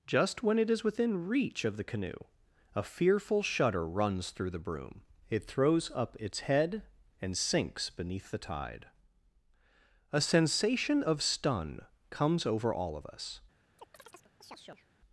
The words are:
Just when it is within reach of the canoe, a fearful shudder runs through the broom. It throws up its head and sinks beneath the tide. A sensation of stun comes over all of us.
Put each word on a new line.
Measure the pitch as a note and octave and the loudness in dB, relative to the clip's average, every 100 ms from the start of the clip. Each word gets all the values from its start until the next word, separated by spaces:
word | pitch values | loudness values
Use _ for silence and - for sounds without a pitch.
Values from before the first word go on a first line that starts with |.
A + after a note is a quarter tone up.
| - | 2
Just | C3 F#3+ - | 2 2 2
when | G#3 A3+ | 2 4
it | A3 | 4
is | A3 | 2
within | G#3+ G#3+ A#3+ F#3+ F3 | 0 0 0 0 0
reach | C4+ G#3 - | 0 -2 -2
of | A2+ G2+ | -2 -2
the | |
canoe, | G2+ G#2+ F2+ - - _ _ _ _ | -4 -4 -4 -6 -14 _ _ _ _
a | G#2 | -6
fearful | G2 - F3 G3+ - G#3 | -6 2 4 4 2 0
shudder | G3 - C3 F#2 E2 | 0 2 2 2 -2
runs | F#2 G#2 F#2 F2+ | 2 2 0 -4
through | - F#2 | -4 -4
the | F2 | -4
broom. | E2 D#2 B1 - - - - | -6 -6 -8 -14 -20 -20 -4
It | G#2+ - | -4 -2
throws | - C#3 E3 - | 2 4 4 0
up | - A#2 - | -4 -4 -4
its | G#2 - | -8 -6
head | - C#3 E3 G#3+ - - _ _ | 2 2 2 -2 -10 -20 _ _
and | F#2+ F2+ | -4 -2
sinks | - F3 F2 - - | 0 0 0 -4 -8
beneath | - F2 F#2 - | -6 -6 -6 -6
the | A2+ | -10
tide. | - D2+ B1+ A1+ - _ _ _ _ _ _ _ _ _ _ _ _ | -6 -6 -6 -10 -18 _ _ _ _ _ _ _ _ _ _ _ _
A | D3 | -2
sensation | - E3+ D#3+ - G#3+ B3+ - D4 | 4 6 6 2 2 0 2 2
of | G#3 D3+ | 2 0
stun | - - D#3 A2 D#2 A1 - _ _ | 0 0 0 0 -4 -8 -14 _ _
comes | - D3+ E3 | 0 2 4
over | A#2+ A2 A2+ | 2 0 0
all | - F2 | -2 -4
of | D2+ - | -6 -12
us. | - - - - _ _ _ - - - F4+ _ _ G#4 B3+ - D#3+ _ _ _ | -14 -12 -14 -20 _ _ _ -20 -20 -20 -20 _ _ -20 -20 -18 -20 _ _ _